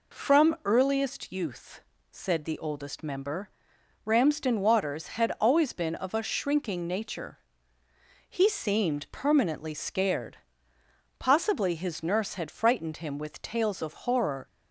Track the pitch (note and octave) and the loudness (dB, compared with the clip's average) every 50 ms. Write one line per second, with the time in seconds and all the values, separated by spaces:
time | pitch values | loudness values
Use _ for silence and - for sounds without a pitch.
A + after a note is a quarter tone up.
0 | _ _ - - - - C#4 C#4+ D#4 D#4+ - - _ G3 G#3+ A#3+ C4+ C#4 C#4 C4+ | _ _ -18 -12 2 6 6 8 8 6 2 0 _ 2 4 4 4 4 2 2
1 | C#4 C4 - - - - F#3 F#3+ F3 C#3 A#2+ - - - - - _ _ _ _ | 0 -2 -4 -10 -12 -8 -4 -4 -4 -4 -4 -10 -18 -20 -20 -20 _ _ _ _
2 | _ _ - - - - E3+ D#3+ D3+ D#3+ D#3 - - D3+ D3 C#3+ C#3+ C#3+ - - | _ _ -20 -10 -2 -2 -2 0 0 -4 -6 -4 -4 -6 -4 -4 -6 -10 -10 -8
3 | - D3+ C#3 C3+ C3+ C#3+ D3 F3+ G3+ - _ _ _ _ _ _ _ _ _ _ | -6 -6 -6 -4 -4 -4 -4 -4 -6 -10 _ _ _ _ _ _ _ _ _ _
4 | _ G#3+ A3 A#3 C4 D4 D4 - - C4 A#3 G#3 F#3+ G#3 A#3 A3 D#3+ D3 C#3+ D#3+ | _ 2 2 4 4 4 2 2 0 0 0 2 2 4 2 2 2 -2 -6 -6
5 | - - - A3 A#3 A3+ - _ G#3 A#3 D4 E4+ D#4 B3+ - - E3+ D#3+ E3+ - | -8 -10 -2 -2 -2 -2 0 _ 2 4 4 4 2 0 -2 -4 -2 -2 -2 -4
6 | - F#3 - A3 G#3+ - - - - C#4 D4 D4 - - F#3 F3 E3+ E3+ F3+ G3+ | -6 -4 -4 -4 -4 -4 -6 -4 -2 0 0 0 0 -2 -4 -4 -2 -2 -4 -4
7 | A3 - - - A#2+ D#2 - _ _ _ _ _ _ _ _ _ _ _ _ _ | -4 -6 -8 -8 -8 -10 -12 _ _ _ _ _ _ _ _ _ _ _ _ _
8 | _ _ _ _ _ _ - - F4+ G#4+ - - - G#3 G3 A3 G#3 E3 D3 D3 | _ _ _ _ _ _ 2 4 4 4 4 0 -2 0 0 2 2 2 0 -2
9 | - _ - - - C#4+ D4+ D4 A3 E3+ D3+ - - D#3+ D#3 - - - _ F#3+ | -6 _ -12 -2 2 4 4 4 4 2 -2 -4 -6 -8 -8 -6 -10 -6 _ -2
10 | F#3+ G3 F3 C3 A#2 G#2+ - - _ _ _ _ _ _ _ _ _ _ _ _ | 0 0 0 -2 -4 -8 -12 -18 _ _ _ _ _ _ _ _ _ _ _ _
11 | _ _ _ _ - B3+ C#4 D#4+ - - G4 A#3 G3+ F3+ E3+ D#3 F3 F3+ D#3 - | _ _ _ _ 4 4 4 4 4 0 0 2 2 0 0 0 -2 -4 -4 -2
12 | - E3 G3 A3 G3+ - - - E3 - - - - A3+ B3 - E3 D#3+ D#3 - | -2 0 0 0 0 -2 -6 -6 -6 -8 -4 2 2 2 2 2 -2 -6 -6 -6
13 | E3+ D3+ C#3 C#3+ D3+ D3+ - - - - - A#3 A3+ G#3+ F#3+ - E3 D#3 - - | -6 -6 -4 -4 -6 -8 -10 -14 -14 -4 -2 0 0 0 0 -2 -6 -8 -8 -6
14 | - A#3+ B3 B3+ G#3 D#3 C#3 C3+ C3 _ _ _ _ _ | -2 0 0 2 2 0 -2 -4 -8 _ _ _ _ _